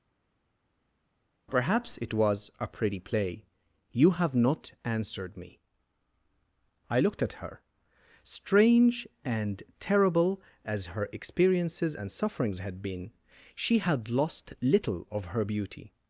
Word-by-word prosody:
Perhaps 185 Hz, -, +1 dB
it 115 Hz, -1 st, -7 dB
was 105 Hz, -1 st, +1 dB
a -, -, -3 dB
pretty 100 Hz, -4 st, -3 dB
play. 100 Hz, +1 st, -3 dB, 0.5 s
You 160 Hz, +10 st, +6 dB
have 170 Hz, -6 st, -1 dB
not 125 Hz, +6 st, +2 dB
answered 105 Hz, -5 st, -4 dB
me." 90 Hz, -1 st, -15 dB, 1.3 s
I -, -, +2 dB
looked -, -, +1 dB
at -, -, -4 dB
her. -, -, -11 dB, 0.6 s
Strange 235 Hz, +4 st, +5 dB, 0.2 s
and 105 Hz, -6 st, -3 dB, 0.2 s
terrible 190 Hz, -1 st, +3 dB, 0.2 s
as 100 Hz, -4 st, -4 dB
her 105 Hz, -1 st, -2 dB
experiences 175 Hz, -3 st, +1 dB
and 100 Hz, -1 st, -6 dB
sufferings 125 Hz, -, -1 dB
had 95 Hz, -1 st, -8 dB
been, 95 Hz, +1 st, -8 dB, 0.4 s
she 235 Hz, -, +2 dB
had 145 Hz, -, -1 dB
lost 145 Hz, +6 st, -1 dB
little 125 Hz, -, +1 dB
of 105 Hz, -3 st, -5 dB
her 110 Hz, +5 st, -2 dB
beauty. 105 Hz, -1 st, -6 dB
115 Hz, 120 wpm, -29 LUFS, -, 1.3 s, You